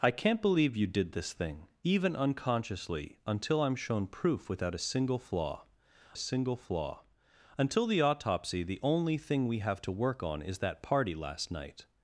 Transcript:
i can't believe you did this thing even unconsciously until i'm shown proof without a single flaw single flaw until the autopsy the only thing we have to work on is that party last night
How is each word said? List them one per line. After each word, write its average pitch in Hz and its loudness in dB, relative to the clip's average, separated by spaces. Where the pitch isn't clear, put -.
i 127 6
can't 220 2
believe 160 4
you 107 2
did 92 2
this - -6
thing 80 -6
even 180 2
unconsciously 117 -2
until 107 0
i'm 135 2
shown 107 -2
proof - -2
without 90 -2
a 85 -6
single 131 0
flaw 80 -4
single 127 -2
flaw 80 -4
until 139 2
the 208 4
autopsy 107 2
the 90 -4
only 160 2
thing 139 0
we 113 0
have 101 -2
to 95 -4
work 120 -2
on 78 -2
is 92 -6
that 92 -4
party 120 0
last 73 -8
night 73 -8